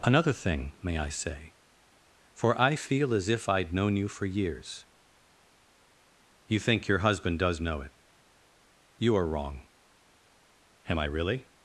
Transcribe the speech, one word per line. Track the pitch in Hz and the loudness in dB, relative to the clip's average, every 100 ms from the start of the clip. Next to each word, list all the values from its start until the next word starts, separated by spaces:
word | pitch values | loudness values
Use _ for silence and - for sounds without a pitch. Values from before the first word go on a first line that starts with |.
Another | - 135 165 | 6 4 4
thing | 120 95 76 69 - | 0 0 -2 -4 -8
may | 90 80 | -6 -4
I | 76 | -4
say? | - 82 73 78 _ _ _ _ _ _ _ _ | -6 -8 -8 -14 _ _ _ _ _ _ _ _
for | - 117 117 | -2 0 4
I | 131 151 | 2 0
feel | - 135 139 110 | -2 0 2 0
as | 90 | 2
if | 113 - | -2 0
I'd | 95 85 | 0 0
known | 90 104 101 | 0 2 2
you | 101 | -2
for | - 98 | -6 -4
years. | 98 92 71 - - - _ _ _ _ _ _ _ _ _ _ _ _ _ _ _ - | -2 -2 -4 -12 -16 -20 _ _ _ _ _ _ _ _ _ _ _ _ _ _ _ -2
You | 107 | 0
think | 120 110 - | 2 0 2
your | 95 | 2
husband | 107 92 90 82 | 4 2 -2 0
does | 90 80 | 0 0
know | 82 78 | -4 -4
it. | 69 _ _ _ _ _ _ _ _ _ _ _ | -8 _ _ _ _ _ _ _ _ _ _ _
You | 117 104 | 2 2
are | 85 | 0
wrong.' | 76 71 71 - _ _ _ _ _ _ _ _ _ _ _ - | -2 -6 -10 -16 _ _ _ _ _ _ _ _ _ _ _ -4
'Am | 85 | -2
I | |
really?' | 73 76 85 131 - _ | -2 -2 -2 -4 -8 _